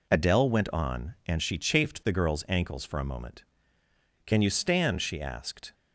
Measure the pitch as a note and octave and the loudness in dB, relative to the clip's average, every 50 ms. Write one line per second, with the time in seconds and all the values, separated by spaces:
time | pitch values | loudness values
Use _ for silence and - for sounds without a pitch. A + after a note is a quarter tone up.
0 | _ _ G2+ E2 D2+ F2 F2+ A2+ C3+ C3 A2+ A2 G2 - - E2 D#2 C2 B1+ A#1+ | _ _ 2 4 6 6 6 6 4 4 4 2 0 0 -2 -2 -2 -2 -2 -4
1 | A#1+ D#2+ - _ _ - E2+ D#2+ - - G2+ D#2 - - - D#3 D3+ C#3+ - - | -6 -8 -10 _ _ -2 -2 -2 -2 -4 -6 -4 -4 2 2 2 2 0 -6 -4
2 | _ A2 F2 F#2 F2 D#2+ D#2 D2+ - - F#2 F2+ E2+ - D2+ C#2+ - - - D2 | _ -2 0 2 2 2 0 -2 -2 -2 0 0 0 -2 -4 -10 -8 -6 -6 -4
3 | C#2 C#2 C2 A#1+ A#1+ A#1 - - _ _ _ _ _ _ _ _ _ _ _ _ | -4 -4 -6 -8 -10 -12 -14 -18 _ _ _ _ _ _ _ _ _ _ _ _
4 | _ _ _ _ _ - G#2+ A2 G#2 G2+ - - - - F3 F3+ F3 C#3+ F2+ - | _ _ _ _ _ 0 2 4 4 2 0 0 0 0 2 2 2 0 0 -2
5 | - - - D2 D2 C2+ A#1+ A#1 - - - - - - _ _ _ _ | -4 -6 -6 -6 -8 -8 -8 -10 -12 -12 -14 -14 -18 -20 _ _ _ _